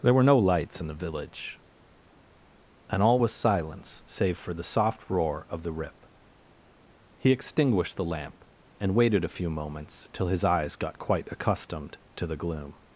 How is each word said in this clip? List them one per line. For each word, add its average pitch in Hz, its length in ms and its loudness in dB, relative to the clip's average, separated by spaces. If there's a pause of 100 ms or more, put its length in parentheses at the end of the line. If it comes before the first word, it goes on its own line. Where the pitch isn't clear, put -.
There 123 120 6
were 131 80 6
no 139 160 8
lights 90 420 2
in 80 80 -6
the 78 60 -6
village, 78 640 -8 (1300)
and 98 140 0
all 120 180 4
was 117 140 2
silence - 720 -2
save 92 320 -2
for - 160 -8
the 82 160 -8
soft 113 400 -2
roar 80 400 -2
of 80 140 -8
the 85 80 -4
Rip. 80 340 -10 (1120)
He 131 140 4
extinguished 127 680 0
the 92 100 -4
lamp, 78 380 -6 (360)
and 98 140 0
waited 107 300 4
a 85 140 -6
few 87 120 -2
moments 76 600 -8
till 92 160 -2
his 90 180 0
eyes 85 300 0
got - 240 -8
quite - 320 -2
accustomed - 680 -4 (180)
to 87 100 -4
the 80 100 -4
gloom. 76 400 -6 (180)